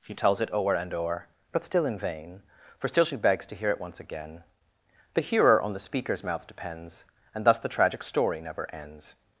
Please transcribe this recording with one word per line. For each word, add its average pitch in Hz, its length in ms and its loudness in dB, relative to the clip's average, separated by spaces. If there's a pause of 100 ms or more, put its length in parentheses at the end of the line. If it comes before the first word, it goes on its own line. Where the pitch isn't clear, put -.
He 107 120 -10
tells 101 260 4
it 113 100 0
o'er 98 220 2
and 87 220 -2
o'er; 85 320 -2 (240)
but - 120 -2
still 170 220 2
in 110 140 -2
vain, 87 420 -6 (380)
For - 80 -4
still 165 180 4
she 143 120 -6
begs 101 280 4
to - 100 -12
hear 104 140 0
it 101 100 0
once 90 200 -10
again. 78 440 -10 (720)
The - 80 2
hearer 151 400 6
on 104 120 -4
the 98 60 -6
speaker's - 440 -4
mouth 85 240 -4
depends, 85 580 -12 (300)
And 107 100 -6
thus 113 140 6
the 123 100 -6
tragic - 320 2
story 95 400 -2
never 80 320 -8
ends. 76 420 -14 (240)